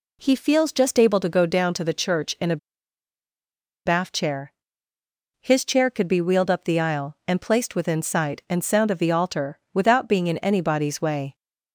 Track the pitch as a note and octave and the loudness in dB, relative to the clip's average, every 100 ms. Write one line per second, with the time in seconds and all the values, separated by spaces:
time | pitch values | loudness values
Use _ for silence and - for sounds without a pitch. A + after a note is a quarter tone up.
0 | _ _ - C4 - D4+ D#4+ - B3+ - | _ _ 0 0 2 2 2 2 2 4
1 | A3+ G3 F#3 F3+ F3 F3+ F3+ F3 D#3+ D#3+ | 4 4 0 0 2 2 0 -2 -4 -4
2 | - E3 D3 - E3+ D#3+ _ _ _ _ | -2 -2 -4 -4 -2 -2 _ _ _ _
3 | _ _ _ _ _ _ _ _ - F3 | _ _ _ _ _ _ _ _ -2 -2
4 | F#3 - D#3+ C#3 C#3 _ _ _ _ _ | -2 -4 -4 -4 -10 _ _ _ _ _
5 | _ _ _ _ - C4 - C4 B3+ - | _ _ _ _ 0 0 2 0 0 -2
6 | E3+ F3+ E3+ F#3 F#3 F3+ - E3 D#3+ D3 | 0 0 2 2 2 -2 0 -2 0 -2
7 | C#3 - - F3+ - A3+ A#3+ F3+ F3 D#3+ | -6 -10 -4 -4 0 -2 0 -4 -2 -2
8 | - F3 D3+ C#3+ _ F3 - G#3+ A3 F3 | -2 -2 -2 -6 _ -4 0 0 0 0
9 | E3 E3 F3 D#3+ C#3 - _ F#3 G#3 B3+ | 0 0 -2 -4 -8 -10 _ 0 2 2
10 | - G3 F3 E3 G3 G3+ E3 D3+ D3 C#3+ | 2 0 0 -2 0 0 0 -2 -2 -2
11 | D#3 D3 C#3 _ _ _ _ | -4 -4 -8 _ _ _ _